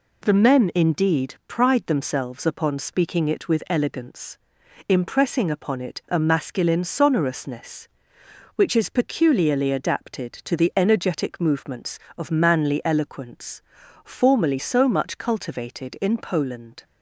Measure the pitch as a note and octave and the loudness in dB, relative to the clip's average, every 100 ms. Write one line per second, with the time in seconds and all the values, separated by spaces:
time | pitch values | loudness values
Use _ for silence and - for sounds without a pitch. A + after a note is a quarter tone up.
0 | _ _ A3 G3 A3+ C#4 G3 F3+ E3 D3+ | _ _ 2 4 6 6 4 4 2 4
1 | G3 D3+ C3 - _ - B3+ C4 - D3 | 2 2 -2 -8 _ 0 2 2 0 -2
2 | - C#3+ B2 C3+ - - D#3 C#3+ - - | 0 -2 -4 -4 -4 0 -2 -2 -4 -2
3 | E3+ F3 D3+ D#3 - D#3 - E3 C#3+ C3 | -2 0 -2 -2 -2 -4 0 -2 -2 -4
4 | B2 - - - _ _ _ - - F#3 | -12 -10 -12 -12 _ _ _ -20 0 0
5 | F3+ - C#4 - F3+ D3+ - C3 B2+ - | 2 0 0 0 -2 -4 -4 -6 -6 -12
6 | _ E3 D#3 E3 - - E3+ E3+ F3+ - | _ 0 2 0 0 0 0 0 -2 2
7 | C#4+ B3 C3+ B2 - A#2 - - - _ | 2 2 0 -4 -8 -10 -8 -10 -10 _
8 | _ _ - - - - F#3 A#3 - - | _ _ -20 -20 -12 0 2 2 2 -2
9 | - - E4 A#3 D#3 C#3 C#3 C3+ E3+ C#3+ | -2 0 2 4 2 2 0 0 0 -2
10 | - - A#2+ - - D#3+ E3+ - F#3 A3 | -4 -10 -10 -10 -4 0 2 2 2 2
11 | F#3 E3 - - E3+ C#3+ - B2 - - | 0 -2 -6 -2 0 0 -4 -10 -8 -10
12 | - - - D#3 E3+ E3 D3 C#3+ E3 D#3 | -12 -12 -2 2 4 4 2 0 0 0
13 | D3 - A#2+ - - - _ _ - - | -2 -8 -14 -10 -10 -10 _ _ -20 -20
14 | - - B3 C4 D#3 C3+ - B3 C4+ E3+ | -20 2 4 4 2 0 0 2 2 2
15 | - - - A3+ - C3+ A#2+ - B2+ - | -2 -6 -4 -4 -4 -8 -8 -10 -12 -4
16 | F#3+ A3+ - E3+ C3+ A#2+ A#2 - _ _ | -2 -2 -2 -2 -2 -6 -14 -20 _ _